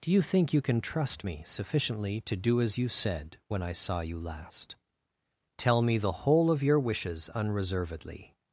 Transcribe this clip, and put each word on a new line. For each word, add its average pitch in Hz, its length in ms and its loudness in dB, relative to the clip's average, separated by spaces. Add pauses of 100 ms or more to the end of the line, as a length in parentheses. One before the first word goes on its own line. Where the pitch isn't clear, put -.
Do - 80 -4
you 185 140 4
think 180 280 2
you 147 100 4
can 120 200 2
trust - 460 -2
me - 200 -6
sufficiently 107 760 -2
to - 160 -4
do 120 240 2
as 117 180 0
you 123 80 0
said 82 520 -2 (100)
when 95 140 -2
I 87 100 -4
saw 87 260 -2
you 82 180 -4
last 80 600 -10 (800)
tell 120 260 4
me 117 160 2
the 101 240 0
whole 165 300 4
of 139 100 0
your 147 160 4
wishes 113 520 -2
unreservedly?" 95 1040 -4 (160)